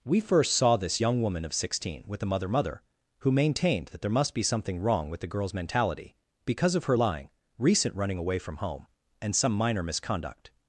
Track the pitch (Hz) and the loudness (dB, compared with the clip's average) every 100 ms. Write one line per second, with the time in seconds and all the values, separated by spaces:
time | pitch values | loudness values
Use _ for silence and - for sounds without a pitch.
0 | 123 202 214 175 135 - 123 117 92 - | 2 2 6 4 4 4 6 4 2 0
1 | 113 123 110 85 80 - - - - 78 | 2 2 2 0 -4 -4 -4 -4 -6 -8
2 | - 104 101 95 92 127 82 - _ _ | -10 -6 -2 0 0 0 0 -6 _ _
3 | _ _ 135 135 151 135 180 107 73 - | _ _ 0 2 2 2 0 0 -4 -6
4 | 101 117 147 - 104 113 101 87 107 101 | -2 0 0 -2 -2 -2 -2 -2 0 0
5 | 76 85 90 101 98 95 87 123 107 76 | -2 -8 -6 -4 -4 -4 -2 0 0 -2
6 | 95 _ _ _ - 123 180 175 - 120 | -10 _ _ _ -6 0 0 0 2 2
7 | 113 76 69 _ _ - 131 208 120 - | 2 0 -10 _ _ 0 2 2 0 -2
8 | 98 90 87 92 - 78 92 69 - _ | -2 -2 0 -2 -4 -6 -6 -6 -14 _
9 | _ _ 107 - 135 101 113 107 85 - | _ _ -4 0 0 2 0 0 -2 -6
10 | - 95 73 - - _ | -4 -4 -4 -12 -20 _